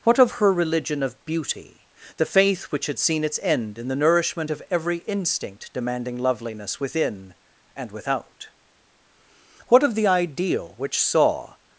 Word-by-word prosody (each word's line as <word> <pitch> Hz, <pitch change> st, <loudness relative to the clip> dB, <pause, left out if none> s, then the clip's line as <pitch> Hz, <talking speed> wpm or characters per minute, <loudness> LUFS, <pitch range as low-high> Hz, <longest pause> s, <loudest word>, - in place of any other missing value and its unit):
What 235 Hz, +2 st, +5 dB
of 255 Hz, -3 st, +6 dB
her 210 Hz, -4 st, +4 dB
religion 160 Hz, -5 st, -1 dB
of 135 Hz, -1 st, -5 dB
beauty, 160 Hz, -1 st, -5 dB, 0.3 s
the 160 Hz, -, +2 dB
faith 195 Hz, 0 st, +3 dB
which 145 Hz, -, -3 dB
had 145 Hz, -, -4 dB
seen 160 Hz, -2 st, +2 dB
its 150 Hz, 0 st, -1 dB
end 115 Hz, -, -1 dB
in 120 Hz, +2 st, -8 dB
the 130 Hz, -, -2 dB
nourishment 165 Hz, +1 st, +2 dB
of 155 Hz, -, -4 dB
every 175 Hz, -1 st, -1 dB
instinct 175 Hz, -, -3 dB
demanding 125 Hz, 0 st, -4 dB
loveliness 115 Hz, -4 st, -3 dB
within 105 Hz, -, -3 dB, 0.4 s
and -, -, -9 dB
without? -, -, -5 dB, 1.2 s
What 250 Hz, +4 st, +8 dB
of 250 Hz, -7 st, +2 dB
the 215 Hz, -2 st, +2 dB
ideal 175 Hz, -, 0 dB
which -, -, -3 dB
saw -, -, +3 dB
160 Hz, 155 wpm, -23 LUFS, 125-180 Hz, 1.2 s, What